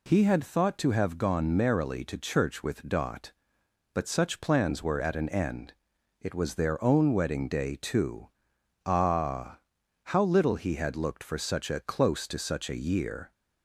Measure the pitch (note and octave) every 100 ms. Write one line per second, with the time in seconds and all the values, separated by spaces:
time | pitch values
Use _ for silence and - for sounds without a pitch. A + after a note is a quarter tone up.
0 | - F#3 G3+ F#3 - E3+ F#3+ - C#3+ A2
1 | G2 E2 G2+ F2 D#2+ F2 B2 G2+ C#2 B1+
2 | C2 D2+ - D#3 D#2 - D2 - - F2
3 | C2 A1+ - _ _ _ _ _ _ F#2
4 | - - E3+ - - D3 F2 D2 D#2+ D2
5 | D#2+ D#2 D#2 G2+ D2+ B1 B1 _ _ _
6 | _ _ - F2 D#2+ - D#2+ D#2 A#2+ D3+
7 | D3+ G#2+ D#2+ D2 C2+ D2+ C#2 C#2+ - A#2
8 | C#2+ A1+ - _ _ _ _ _ F#2+ F2+
9 | F2+ E2+ D2+ C2+ B1 - _ _ _ _
10 | - F3+ G3+ F3+ D3+ - F#2+ D2+ D2+ D#2
11 | D#2 - - D#2 - E2 - D2+ - -
12 | A#2 D2 - D2 - C#2+ - B1+ D2+ F#2+
13 | A#1+ - - _ _ _